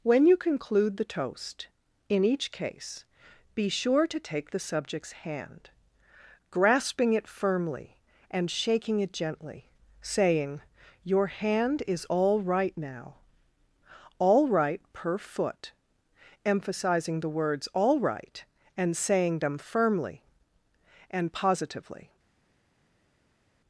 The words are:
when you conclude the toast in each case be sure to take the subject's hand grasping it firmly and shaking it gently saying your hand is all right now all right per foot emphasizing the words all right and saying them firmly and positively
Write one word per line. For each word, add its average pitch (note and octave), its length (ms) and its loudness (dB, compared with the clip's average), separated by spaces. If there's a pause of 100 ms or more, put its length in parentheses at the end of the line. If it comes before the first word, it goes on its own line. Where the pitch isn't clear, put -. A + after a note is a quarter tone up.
when A#3+ 220 6
you F4+ 100 10
conclude G#3+ 600 0
the A3 80 -2
toast - 600 -8 (420)
in G3 160 2
each B3+ 260 0
case - 540 -10 (480)
be G#3 160 0
sure C4+ 380 2
to D#4+ 120 -6
take D3+ 300 -6
the - 80 -6
subject's D#3 540 -6
hand - 580 -12 (800)
grasping A3+ 640 2
it A3 140 -2
firmly E3+ 720 -4 (340)
and F3 180 -2
shaking A3 500 0
it G3 140 -4
gently D#3 560 -8 (320)
saying D#3 600 0 (420)
your F#3+ 240 2
hand A3+ 580 -2
is F3+ 220 -4
all G3 360 2
right F#3 360 0
now C3 380 -12 (1040)
all G#3+ 280 6
right E3 340 2 (120)
per F3 240 -4
foot - 560 -6 (720)
emphasizing F3+ 720 0
the D#3+ 160 -4
words D3+ 400 -2
all A#3+ 240 2
right B2 460 -4 (320)
and F3 180 0
saying F3+ 440 0
them D3 180 -2
firmly G3 680 -2 (880)
and F3 220 -2
positively - 800 -4 (1600)